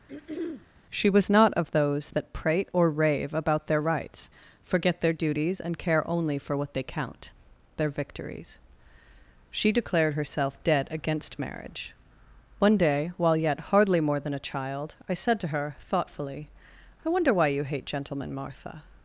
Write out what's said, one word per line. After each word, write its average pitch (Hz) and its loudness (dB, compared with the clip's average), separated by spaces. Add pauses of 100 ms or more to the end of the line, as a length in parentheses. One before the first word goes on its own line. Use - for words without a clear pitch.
(920)
She - 2
was 190 4
not 214 6
of - -2
those 147 0
that - -4
prate 165 -2
or 175 4
rave 147 0
about 156 0
their 151 2
rights, - -4 (340)
forget 175 0
their 165 2
duties, 156 0
and 170 -6
care 160 0
only 165 0
for 143 -4
what 143 -4
they 131 -2
count - -8 (460)
their 151 0
victories. - -10 (920)
She - 2
declared 165 2
herself 147 -2
dead 143 2
against 156 -4
marriage. - -10 (640)
One 214 4
day, 160 2
while 165 4
yet 156 -2
hardly 196 4
more 147 2
than 143 -4
a 143 -4
child, 139 -6 (160)
I 185 0
said 226 0
to 175 -4
her 147 -4
thoughtfully, 151 -4 (560)
"I 320 -2
wonder 330 4
why 165 4
you 143 0
hate 135 -6
gentlemen, 143 -6
Martha!" 139 -10 (200)